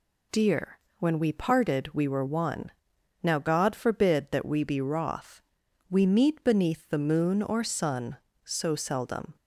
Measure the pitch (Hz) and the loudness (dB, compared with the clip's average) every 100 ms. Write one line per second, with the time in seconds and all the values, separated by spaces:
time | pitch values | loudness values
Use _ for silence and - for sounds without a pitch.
0 | _ _ _ 220 214 156 - - _ _ | _ _ _ 0 2 2 -2 -16 _ _
1 | 170 160 160 - - 254 214 135 - 151 | -2 0 -2 -2 0 2 2 -2 -2 -2
2 | 143 135 135 156 165 - - _ _ _ | -2 -2 -2 -2 -4 -6 -12 _ _ _
3 | _ _ 170 151 147 160 208 - 240 208 | _ _ 0 0 0 2 2 0 -2 2
4 | 196 151 143 143 - 151 147 139 135 156 | 4 4 0 -4 -2 -2 -2 -2 -2 -2
5 | 156 - - - _ _ _ _ _ 185 | -4 -6 -12 -20 _ _ _ _ _ 2
6 | 190 202 285 302 - 208 170 160 _ 151 | 4 4 4 2 0 2 2 -2 _ -2
7 | 147 160 175 196 208 226 220 - 160 127 | 0 2 2 0 -2 -4 -4 -4 -4 -4
8 | 120 135 _ _ - - 170 151 - 131 | -8 -12 _ _ -10 -6 -4 -4 -4 -6
9 | 120 - - - | -4 -8 -10 -18